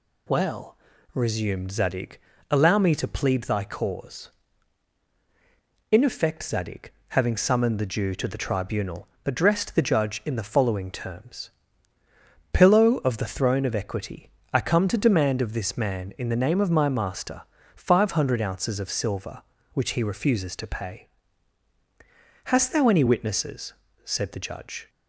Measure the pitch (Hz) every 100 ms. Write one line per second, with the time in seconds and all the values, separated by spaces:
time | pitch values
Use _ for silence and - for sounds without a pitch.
0 | _ _ _ 143 185 107 - _ _ _
1 | _ 135 120 110 107 95 95 101 95 92
2 | 104 - _ _ _ 143 160 208 185 151
3 | - - 135 131 117 107 98 - 107 90
4 | - - - _ _ _ _ _ _ _
5 | _ _ _ _ _ _ _ _ _ 220
6 | 269 - 160 160 - 101 90 92 - _
7 | _ - 120 110 - 123 120 107 101 -
8 | 98 92 107 - - 95 92 107 95 85
9 | - _ - 127 180 208 - - 139 120
10 | 107 - - 120 104 147 127 104 95 -
11 | - 87 123 - - _ _ _ _ _
12 | _ _ _ _ _ - 185 214 226 254
13 | 131 113 - - 131 131 135 107 - 104
14 | - - - _ _ 127 - 165 185 220
15 | 233 185 143 131 113 113 101 - 107 95
16 | 95 - 120 117 131 185 196 160 143 127
17 | 98 - - - - _ _ - - 180
18 | 208 160 139 120 101 92 - 101 95 -
19 | 117 98 - - _ _ _ - 120 -
20 | 107 104 151 113 92 - - - 92 95
21 | _ _ _ _ _ _ _ _ _ _
22 | _ _ _ _ - 254 - 311 254 185
23 | 120 117 110 - - - - _ _ _
24 | - - 101 95 - - - - - _